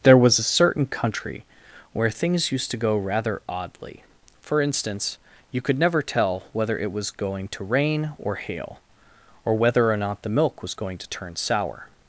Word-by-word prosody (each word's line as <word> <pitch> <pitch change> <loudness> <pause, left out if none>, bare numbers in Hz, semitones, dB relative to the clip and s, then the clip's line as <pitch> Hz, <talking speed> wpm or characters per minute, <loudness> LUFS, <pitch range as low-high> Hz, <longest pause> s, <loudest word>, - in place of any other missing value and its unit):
There 130 -1 +12
was 125 -2 +8
a - - -1
certain 150 +2 +5
country 115 -5 -4 0.5
where 115 +1 +1
things 170 +7 0
used 130 -1 0
to 120 - -3
go 110 -2 +1
rather 105 +2 -2
oddly. 90 -1 -9 0.4
For 150 0 +1
instance, 110 -8 -1 0.3
you 125 - -2
could 135 +1 0
never 165 -1 +3
tell 95 -9 -1
whether 110 0 -1
it 105 - -3
was 105 +1 -4
going 95 -1 -6
to 105 - -8
rain 150 +7 +1
or - - -4
hail, - - -9 0.6
or 110 - +2
whether 115 0 +4
or 110 - +1
not 100 0 -4
the 110 - -5
milk 110 - +1
was - - -5
going 95 -1 -7
to - - -11
turn 90 -3 -9
sour. - - -2
110 Hz, 185 wpm, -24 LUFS, 100-135 Hz, 0.6 s, There